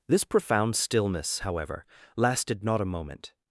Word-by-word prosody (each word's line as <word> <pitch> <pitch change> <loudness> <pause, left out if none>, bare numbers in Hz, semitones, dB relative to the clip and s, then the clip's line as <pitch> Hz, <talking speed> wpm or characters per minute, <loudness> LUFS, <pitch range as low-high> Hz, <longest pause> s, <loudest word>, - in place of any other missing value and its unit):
This 180 +4 +4
profound 115 - +2
stillness, 100 -11 +1
however, - - -6 0.3
lasted 120 -2 +1
not 110 0 +1
a - - -1
moment. 80 -6 -9
110 Hz, 135 wpm, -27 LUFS, 95-120 Hz, 0.3 s, This